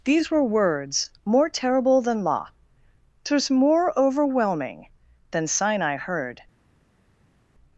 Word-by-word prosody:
These 315 +4 +1
were 305 -2 +3
words 175 - 0
more 255 +9 +3
terrible 265 -3 +2
than 235 -4 -2
law; - - -2 0.7
twas 285 -1 0
more 305 +6 +3
overwhelming 260 - 0 0.4
than 165 -1 -3
Sinai 180 -4 0
heard. 135 -7 -7
255 Hz, 100 wpm, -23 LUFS, 185-280 Hz, 0.7 s, were